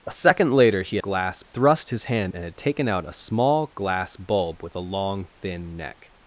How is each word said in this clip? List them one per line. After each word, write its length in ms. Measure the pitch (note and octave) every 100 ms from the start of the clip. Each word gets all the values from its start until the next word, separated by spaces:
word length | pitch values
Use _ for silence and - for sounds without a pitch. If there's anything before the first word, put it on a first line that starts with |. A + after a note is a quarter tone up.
| -
"A 40 |
second 420 | - F3 F3+ E3
later 280 | C3 A#2+ G2
he 160 | - G2+
glass 420 | G2 F#2+ F#2 -
thrust 460 | - - C#3 D#3 -
his 140 | A#2
hand 300 | - A#2 F#2+
and 100 | F2
had 140 | E2+ -
taken 300 | A2+ - B2+
out 200 | F#2+ D#2+
a 60 |
small 540 | - - A2 C3 D3+ D3+
glass 420 | - G2 F#2 F#2 -
bulb 460 | F#2 G#2 E2+ D#2+
with 120 | E2
a 40 | F2+
long 460 | F2+ F#2+ G2 G2
thin 500 | F2 _ G2 F2 E2+
neck. 360 | E2 D#2 - - _